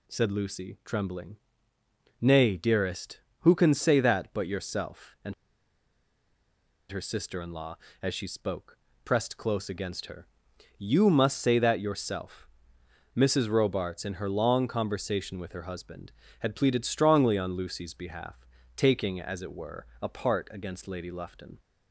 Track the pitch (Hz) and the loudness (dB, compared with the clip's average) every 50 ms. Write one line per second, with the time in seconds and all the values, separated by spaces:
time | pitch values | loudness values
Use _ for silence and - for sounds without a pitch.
0 | _ _ - - 117 101 98 104 101 95 - - 92 98 - _ _ - - 107 | _ _ -2 0 0 0 2 -2 -2 -4 -6 -10 -12 -12 -12 _ _ -4 -2 -2
1 | 98 90 92 90 90 90 104 _ _ _ _ _ _ _ _ _ _ _ _ _ | -2 -2 -4 -6 -8 -10 -16 _ _ _ _ _ _ _ _ _ _ _ _ _
2 | _ _ _ _ 117 127 139 139 131 110 95 82 - 113 113 107 98 92 95 - | _ _ _ _ 4 6 6 6 6 4 2 0 2 2 2 2 2 -2 -4 -8
3 | - - - _ _ _ _ _ - 165 180 - 180 156 143 - - 165 147 139 | -12 -14 -18 _ _ _ _ _ 6 6 6 8 6 4 4 4 4 4 4 6
4 | 123 123 104 92 78 - _ 107 92 87 101 92 - - - 104 87 - - - | 6 4 4 2 0 -4 _ -4 -2 -2 -4 -4 -6 -4 -4 -4 -4 -4 -10 -16
5 | - - _ _ _ 101 101 _ _ _ _ _ _ _ _ _ _ _ _ _ | -20 -20 _ _ _ -10 -10 _ _ _ _ _ _ _ _ _ _ _ _ _
6 | _ _ _ _ _ _ _ _ _ _ _ _ _ _ _ _ _ - 104 95 | _ _ _ _ _ _ _ _ _ _ _ _ _ _ _ _ _ -8 -8 -8
7 | - - - 104 - - - 90 87 85 85 80 80 80 82 _ - - - _ | -6 -4 -6 -6 -6 -4 -8 -8 -8 -8 -8 -8 -10 -10 -12 _ -18 -20 -14 _
8 | - 95 90 - 101 87 - - _ 101 90 85 _ - _ _ _ _ _ _ | -6 -4 -4 -4 -8 -10 -10 -6 _ -6 -6 -6 _ -20 _ _ _ _ _ _
9 | _ - 127 117 - - - - - 113 107 98 - - 92 85 95 90 85 - | _ 0 0 0 0 -4 -12 -6 -2 -2 -2 -2 -4 -8 -8 -6 -6 -8 -8 -10
10 | - - - - - _ _ _ _ _ _ _ - _ _ _ - 101 120 175 | -12 -14 -16 -16 -18 _ _ _ _ _ _ _ -20 _ _ _ -2 2 4 6
11 | 214 208 165 135 131 143 - - - 123 120 117 113 117 113 90 101 101 98 - | 6 6 6 6 4 4 2 0 2 2 4 4 4 4 2 2 -2 -6 -6 -6
12 | - - 101 87 87 - - - - - _ _ _ _ _ _ _ _ _ _ | -6 -6 -8 -8 -8 -12 -18 -20 -20 -20 _ _ _ _ _ _ _ _ _ _
13 | _ _ _ 117 127 135 - 143 120 107 107 113 107 101 90 95 90 87 85 - | _ _ _ 2 4 4 4 2 2 4 4 2 2 2 0 -2 -4 -4 -6 -8
14 | - 101 92 85 101 98 98 101 110 120 123 127 127 117 - 117 110 104 101 95 | -8 -8 -6 -4 -4 -2 0 2 2 4 4 2 2 0 0 -2 -2 0 -2 -4
15 | - - 104 98 90 - 92 90 87 - - 90 82 90 90 87 - - 87 90 | -4 -2 -4 -4 -4 -6 -8 -10 -10 -10 -10 -10 -8 -8 -10 -10 -10 -14 -16 -16
16 | 92 - - - - - - _ - 113 104 - 143 135 123 120 117 - - - | -16 -18 -20 -20 -20 -20 -12 _ -6 -6 -2 2 2 2 2 0 -4 -4 -2 2
17 | 156 156 156 147 135 117 104 98 92 95 92 90 92 90 - - 87 85 - - | 4 6 6 6 6 4 2 2 0 -2 -4 -4 -6 -6 -6 -10 -10 -12 -10 -12
18 | 90 82 82 85 82 - - _ _ _ _ - _ _ _ - - 135 131 - | -12 -12 -10 -12 -12 -14 -16 _ _ _ _ -20 _ _ _ 2 2 2 2 2
19 | 113 101 92 90 - - 95 87 90 82 80 85 80 76 82 82 - - - - | 0 -4 -4 -4 -6 -8 -8 -8 -8 -10 -10 -10 -10 -10 -12 -14 -16 -18 -12 -8
20 | - 104 - - - 127 110 90 76 - - 101 92 95 92 - - 101 92 90 | -8 -8 -8 -4 0 0 0 0 -2 -8 -12 -10 -8 -8 -8 -8 -8 -8 -8 -8
21 | 85 90 90 87 85 85 - - 73 - - - _ _ _ _ _ _ | -8 -8 -8 -8 -10 -10 -12 -18 -18 -18 -18 -20 _ _ _ _ _ _